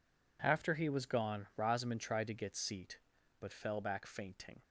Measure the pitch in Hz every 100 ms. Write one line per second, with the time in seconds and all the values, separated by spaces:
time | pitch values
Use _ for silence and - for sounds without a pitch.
0 | _ _ _ - - 156 - 156 160 139
1 | 127 120 110 104 98 - 110 120 120 113
2 | - 110 110 110 101 - - 98 87 -
3 | _ _ _ _ 98 - 110 107 101 98
4 | - - 98 - - - _